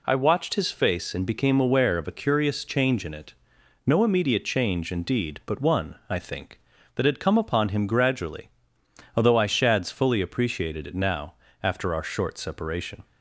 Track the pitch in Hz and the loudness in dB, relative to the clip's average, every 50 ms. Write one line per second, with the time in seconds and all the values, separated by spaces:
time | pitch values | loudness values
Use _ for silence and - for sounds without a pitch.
0 | _ - 131 135 131 151 170 180 - - - 208 180 - - - 135 107 87 87 | _ 0 -2 2 2 2 2 2 -2 -4 -4 -2 -2 -4 -2 0 0 2 2 0
1 | - - - 92 95 95 110 - - 135 135 135 131 123 127 135 127 107 87 85 | -4 -4 -4 -2 -2 -2 -2 0 2 2 4 4 2 4 4 4 4 2 2 0
2 | 78 - - - - 143 143 147 151 147 139 - - - - 143 135 131 127 104 | -2 -6 -10 -4 -2 0 0 2 0 -2 -2 -4 -10 -4 -2 0 2 2 0 0
3 | - 80 76 76 73 - - _ _ _ _ _ _ _ _ _ _ - 143 185 | -2 -8 -10 -12 -14 -18 -20 _ _ _ _ _ _ _ _ _ _ 2 4 4
4 | 226 226 190 185 175 139 117 98 - - - 131 123 104 90 87 80 - 92 87 | 4 2 2 2 2 2 2 0 0 -2 -2 0 0 2 0 -2 -2 -4 -4 -4
5 | 85 - 131 117 87 76 73 - _ - 135 131 135 160 160 107 78 80 - - | -2 0 0 0 0 -4 -8 -12 _ -6 -6 -2 0 0 0 0 -2 -6 -12 -18
6 | _ _ 101 90 - - - 69 - _ - _ _ _ _ _ _ _ _ - | _ _ -6 -6 -6 -8 -10 -10 -12 _ -20 _ _ _ _ _ _ _ _ 0
7 | 127 143 135 - - 190 208 226 220 - - 113 107 101 98 107 104 98 113 120 | 0 0 0 2 0 2 2 2 2 2 0 0 2 2 0 0 0 2 2 2
8 | 123 131 131 - 90 78 73 - - _ _ _ _ _ _ _ _ _ _ - | 2 2 0 -2 -6 -8 -8 -10 -14 _ _ _ _ _ _ _ _ _ _ -20
9 | - - _ 117 113 120 117 113 107 101 - - 131 120 110 101 90 - - - | -20 -4 _ 4 4 6 6 6 4 2 2 2 4 4 4 4 0 -4 -4 0
10 | 135 131 120 104 90 - - - 123 120 - - 87 80 78 78 73 78 90 92 | 0 2 2 0 0 -2 0 -2 -2 -2 0 -4 -4 -4 -4 -6 -8 -6 -4 -2
11 | 95 98 90 73 73 - _ _ _ _ _ _ - 98 90 - - 92 82 80 | 0 0 0 -2 -6 -12 _ _ _ _ _ _ -2 -2 -2 0 -2 -2 -2 -2
12 | 82 - - - 95 82 - - - 80 80 - 82 80 82 87 - - - - | -4 -4 -4 -4 -4 -4 -4 -8 -10 -10 -8 -6 -6 -4 -4 -4 -6 -8 -14 -16
13 | - _ _ _ | -20 _ _ _